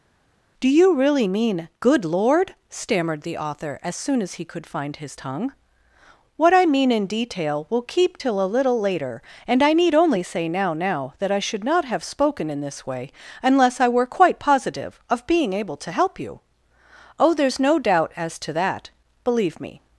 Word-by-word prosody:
"Do 260 - +1
you 350 +7 +6
really 270 -5 +2
mean 195 -4 -2
Good 255 +7 +4
Lord!" 245 - +1 0.2
stammered 165 -3 -3
the 170 -2 -7
author 150 -2 -7
as 175 +1 -6
soon 260 - -2
as 185 - -8
he 170 - -10
could 165 -1 -13
find 145 +1 -8
his 145 -3 -13
tongue. 160 - -7 0.8
"What 335 +4 +5
I 370 0 +7
mean 270 -6 +3
in 210 -4 -1
detail 175 -9 -4
will 235 +2 0
keep 360 +8 0
till 225 -8 -2
a 190 0 -2
little 255 -1 +2
later, 165 - -4 0.2
and 245 +4 +3
I 295 +1 +6
need 335 0 +4
only 305 - +4
say 175 -2 -5
now 185 -1 -1
now 155 -6 -4
that 195 0 -1
I 200 - +1
should 210 +1 -4
not 340 +5 +1
have 180 -8 -5
spoken 285 - -2
in 145 -1 -6
this 140 -1 -10
way 130 +1 -8 0.3
unless 255 0 +4
I 250 - +5
were 245 +1 +2
quite 365 +6 +4
positive 280 -2 -1
of 240 0 -2
being 330 - +1
able 190 -9 -6
to - - -10
help 360 +3 0
you. - - -11 0.8
Oh, 305 - +5
there's 275 -4 0
no 290 +4 +4
doubt 165 - +2
as 165 -1 -6
to - - -7
that, - - -3 0.3
believe 230 - -1
me. - - -14
225 Hz, 190 wpm, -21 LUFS, 165-280 Hz, 0.8 s, I